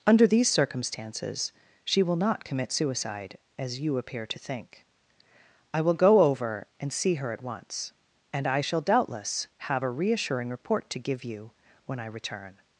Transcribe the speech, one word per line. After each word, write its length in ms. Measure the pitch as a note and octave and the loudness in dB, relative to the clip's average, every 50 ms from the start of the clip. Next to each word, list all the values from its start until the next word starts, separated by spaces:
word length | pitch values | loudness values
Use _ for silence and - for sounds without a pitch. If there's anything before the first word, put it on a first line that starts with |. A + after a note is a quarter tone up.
| _ | _
Under 180 | G#3 A3+ A3 A#3 | 6 8 8 8
these 240 | F#3 G#3 A#3 B3 - | 6 6 4 4 4
circumstances, 1000 | - E3+ C#3+ - - B2+ A#2+ - - - A2 A2 - - G#2+ G#2 G#2+ A#2 - - _ _ _ _ _ _ _ | 2 2 2 2 0 -6 -6 -6 -8 -10 -10 -10 -10 -8 -8 -8 -6 -6 -8 -10 _ _ _ _ _ _ _
she 160 | - - G3 | 0 2 2
will 140 | F#3+ E3+ F3 | 2 2 2
not 280 | E3+ F#3 A3 G#3+ - - | 0 0 0 -2 -4 -4
commit 300 | - C#3+ C3 B2+ - | -4 -4 -4 -2 -4
suicide, 680 | - - D#3 C#3 B2+ - - A2 G#2 G#2 G2+ F#2+ - - _ _ _ | -2 -2 -2 -2 -2 -4 -6 -8 -8 -10 -10 -12 -14 -20 _ _ _
as 220 | - C3+ B2+ A#2+ B2+ | -8 -8 -8 -6 -4
you 180 | D3 D#3 C#3 | -4 -2 -2
appear 280 | B2+ - - - A#2+ A2 | -2 -4 -6 -8 -8 -8
to 120 | - - | -8 -10
think. 480 | - - - C3+ A#2 - _ - - _ _ _ _ _ _ _ _ _ _ _ _ _ _ _ _ _ _ - | -12 -8 -8 -8 -8 -10 _ -20 -20 _ _ _ _ _ _ _ _ _ _ _ _ _ _ _ _ _ _ -2
I 80 | D#3+ | 2
will 120 | D#3 E3+ E3+ | 2 2 4
go 280 | D#3 F3+ G3 A3 G#3 | 6 8 8 10 8
over 440 | E3+ C#3+ C3+ B2 B2 A2+ A2 G2+ - _ _ _ | 8 6 4 0 -2 -4 -4 -6 -10 _ _ _
and 120 | - C#3+ | -8 -6
see 240 | - - - F#3+ F3 | -6 -2 0 0 0
her 160 | C#3 C#3 A#2+ | 0 -2 -6
at 100 | A2 - | -6 -8
once, 500 | B2 B2+ A2+ F2+ - _ - - - - _ _ _ _ _ _ _ _ | -8 -10 -10 -12 -12 _ -10 -10 -10 -12 _ _ _ _ _ _ _ _
and 160 | - C#3 C3+ | -6 -2 0
I 140 | C#3 C3 C#3+ | 0 0 0
shall 200 | D3 - E3+ E3 | 0 0 -2 0
doubtless 680 | D3+ - G#3 B3+ G#3+ - B2 G#2+ G2+ - - - - _ _ _ | 2 4 4 4 2 0 -6 -10 -8 -8 -8 -8 -8 _ _ _
have 260 | - - C#3+ B2+ | -4 -2 -2 0
a 80 | C3 B2+ | 0 -2
reassuring 600 | A#2+ C3+ F3+ G#3+ A3+ G#3+ - - C#3 B2 A#2+ B2 | -2 0 0 0 0 0 -2 -2 -2 -4 -2 -6
report 400 | B2 - _ - A3+ G#3 - _ | -8 -10 _ -2 -2 -2 -2 _
to 80 | - C#3 | -12 -8
give 260 | A#2+ - C3+ B2 - | -4 -4 -4 -4 -6
you 280 | A#2+ A2 G#2 G#2+ A2+ _ _ _ _ _ _ _ | -10 -10 -10 -12 -16 _ _ _ _ _ _ _
when 120 | - C3+ B2 | -8 -8 -6
I 80 | A2+ | -8
return. 480 | A2 G#2+ A2+ - - A2 G2 G2 F#2+ F#2+ _ _ _ _ | -8 -10 -10 -10 -10 -10 -10 -12 -16 -20 _ _ _ _